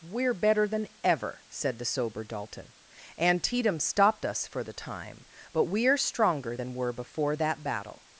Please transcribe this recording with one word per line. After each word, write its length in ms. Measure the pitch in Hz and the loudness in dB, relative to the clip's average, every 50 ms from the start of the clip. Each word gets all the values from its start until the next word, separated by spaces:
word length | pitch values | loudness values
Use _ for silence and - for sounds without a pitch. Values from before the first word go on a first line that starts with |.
"We're 320 | 160 165 185 240 262 254 233 | -12 -6 -2 0 0 0 2
better 340 | 180 208 214 214 214 214 | 4 4 4 4 4 2
than 200 | 202 214 214 220 - - - - | 2 0 -2 -4 -4 -8 0 2
ever," 400 | 185 165 123 107 90 - - - | 2 2 2 0 -6 -8 -10 -18
said 320 | - - - - 135 120 113 | -16 -10 -2 -2 -2 -2 -2
the 60 | 123 | -4
sober 380 | - - 135 120 113 110 113 110 | -4 -2 0 -2 -2 -2 -6 -8
Dalton. 500 | 101 120 104 104 - - - - - - - - - - - - - - | -6 -6 -8 -8 -8 -12 -16 -16 -16 -20 -20 -20 -20 -20 -20 -20 -18 -4
"Antietam 640 | - 170 180 180 180 - - 240 247 220 220 175 156 | 0 2 2 2 2 0 -2 -2 2 2 2 0 0
stopped 460 | - - - - 196 208 220 - - | -4 -2 4 6 6 6 4 2 -4
us 220 | 110 101 - - | -4 -4 -4 -8
for 160 | - - 131 113 | -6 -6 -6 -6
the 100 | 110 107 | -6 -8
time, 520 | - - - 107 90 87 107 110 110 - - - - - - | -10 -10 -8 -8 -8 -8 -10 -14 -16 -20 -20 -20 -20 -20 -4
but 120 | - 160 143 | 0 0 0
we 200 | 160 185 220 233 | 2 2 2 4
are 100 | 254 277 | 4 4
stronger 580 | 269 - - - - 226 190 160 143 127 117 120 | 4 0 -4 2 2 4 4 4 0 -2 -4 -4
than 200 | 120 123 127 123 | -4 -4 -6 -2
were 200 | 123 127 123 120 | -2 -2 -2 -2
before 420 | 123 120 - - - 147 147 151 | -4 -8 -6 -2 0 0 0 2
that 300 | 143 156 156 156 147 151 | 2 0 0 0 -2 -2
battle." 420 | 139 120 107 101 104 87 - - - - | -2 -2 -2 -4 -8 -14 -16 -20 -20 -20